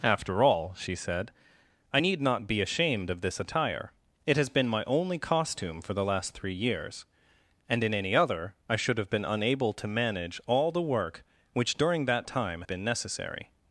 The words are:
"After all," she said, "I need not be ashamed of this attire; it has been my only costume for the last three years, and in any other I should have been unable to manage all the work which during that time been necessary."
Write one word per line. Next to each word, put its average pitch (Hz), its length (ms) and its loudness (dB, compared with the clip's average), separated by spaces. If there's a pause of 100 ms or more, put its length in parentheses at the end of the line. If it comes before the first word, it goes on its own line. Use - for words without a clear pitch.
"After 101 400 4
all," 90 320 4
she - 200 -4
said, 87 360 -4 (600)
"I 139 60 4
need 175 240 2
not 123 260 2
be 104 140 0
ashamed 104 500 0
of 87 100 -4
this 92 200 -2
attire; 123 520 -2 (340)
it 147 100 4
has 147 120 2
been 127 200 2
my 110 180 0
only 175 320 0
costume 151 640 -2
for 98 140 -6
the 98 100 0
last 98 300 -2
three 95 200 -6
years, 95 520 -4 (640)
and 117 140 2
in 110 120 2
any 98 200 0
other 104 400 2 (140)
I 113 80 2
should - 220 0
have 104 120 -4
been 104 140 0
unable 110 500 0
to - 140 -6
manage 104 580 -2
all 139 260 2
the 175 100 0
work 117 420 -2 (280)
which - 240 0
during 160 300 2
that 120 200 0
time 90 380 -2
been 90 200 -6
necessary." - 680 -4 (180)